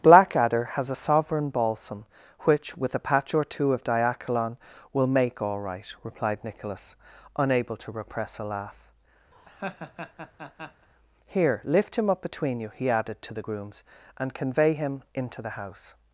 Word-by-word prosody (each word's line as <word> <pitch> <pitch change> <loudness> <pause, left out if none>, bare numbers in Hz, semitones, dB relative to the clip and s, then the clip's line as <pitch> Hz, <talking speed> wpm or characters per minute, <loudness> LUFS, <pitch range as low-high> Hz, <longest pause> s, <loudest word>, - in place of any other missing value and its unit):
"Blackadder 160 -10 +10
has 135 -2 -2
a 130 - 0
sovereign 150 +1 +3
balsam, 110 -4 -1 0.4
which, 150 -2 +3
with 130 -1 -2
a - - +1
patch 135 +1 +1
or 155 -1 +4
two 140 -1 +1
of 125 - -2
diachylon, 120 0 0 0.4
will 135 -2 +3
make 130 -3 +2
all 105 -1 -2
right," 95 0 -8
replied 110 -2 -3
Nicholas, 105 -3 -9 0.4
unable 125 -5 +2
to 110 - -10
repress 110 0 -6
a 105 - -5
laugh. 100 -10 -8 2.3
"Here, - - +2
lift 195 - +3
him 220 -3 +2
up 185 -1 +2
between 140 -8 -3
you," 110 - -7
he 130 +3 -2
added 110 -1 0
to 115 - -6
the 110 - -7
grooms, 105 -1 -8 0.4
"and 130 0 -4
convey 155 +4 +3
him 140 -3 -4
into 130 -3 -5
the 110 -1 -8
house." 100 -2 -8
125 Hz, 150 wpm, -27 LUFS, 110-140 Hz, 2.3 s, Blackadder